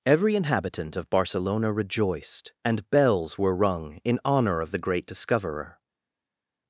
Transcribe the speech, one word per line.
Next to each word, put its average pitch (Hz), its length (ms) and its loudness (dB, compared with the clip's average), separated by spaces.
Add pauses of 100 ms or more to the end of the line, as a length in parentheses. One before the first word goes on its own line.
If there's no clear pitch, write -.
Every 185 320 4
inhabitant 101 600 -2
of 87 160 -6
Barcelona 98 600 0
rejoiced, 101 800 -4 (120)
and 113 240 -2
bells 113 480 2
were 95 160 2
rung 87 500 0
in 120 220 0
honor 123 340 2
of 80 120 -4
the 98 80 -4
great 90 260 -2
discoverer. 87 760 -4 (880)